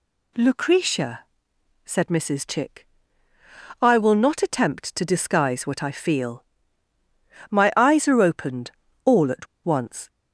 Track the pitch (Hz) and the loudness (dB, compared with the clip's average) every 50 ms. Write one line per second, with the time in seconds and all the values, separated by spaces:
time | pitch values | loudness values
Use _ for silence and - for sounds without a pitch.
0 | _ _ _ _ _ _ _ - 233 262 254 - - - 349 370 349 - - - | _ _ _ _ _ _ _ 0 0 0 0 0 0 2 2 2 2 -2 -4 -4
1 | 147 120 113 - _ _ _ _ _ _ _ _ _ _ _ _ _ - - 196 | -6 -6 -8 -14 _ _ _ _ _ _ _ _ _ _ _ _ _ -6 -4 -4
2 | 165 - 170 160 - - 147 139 - - - 160 135 - _ - _ _ _ _ | -2 0 -2 -4 -2 -4 -6 -6 -6 -8 -6 -8 -8 -8 _ -20 _ _ _ _
3 | _ _ _ _ _ _ _ _ _ _ - - - - - _ 254 240 240 233 | _ _ _ _ _ _ _ _ _ _ -20 -20 -20 -20 -6 _ 2 4 4 4
4 | 208 214 214 208 220 277 320 - 403 - - - 240 160 - - - - _ - | 4 4 2 4 2 0 0 0 -4 -4 0 -2 0 -2 -2 -6 -12 -12 _ -6
5 | 175 160 180 170 - - - 170 143 131 123 123 - 143 135 - - 143 135 - | -2 -2 -2 -4 -2 -2 0 0 0 0 -2 -6 -6 -8 -8 -6 -8 -8 -8 -6
6 | - 180 156 135 123 120 117 - _ _ _ _ _ _ _ _ _ _ _ _ | -4 -2 -2 -2 -2 -6 -8 -12 _ _ _ _ _ _ _ _ _ _ _ _
7 | _ _ _ _ _ _ _ - - - 208 202 196 202 - - 240 277 311 302 | _ _ _ _ _ _ _ -20 -12 -2 2 2 2 4 4 4 4 4 4 4
8 | - 294 269 240 196 170 160 - - 143 127 123 120 - _ _ _ _ _ _ | 4 2 4 4 4 2 2 -2 -8 -8 -8 -8 -10 -12 _ _ _ _ _ _
9 | _ 262 254 190 151 127 - - - _ _ _ _ 175 156 131 120 - - - | _ 2 4 4 2 0 -4 -8 -10 _ _ _ _ -2 -2 -2 -2 -6 -12 -18
10 | - _ _ _ _ _ | -18 _ _ _ _ _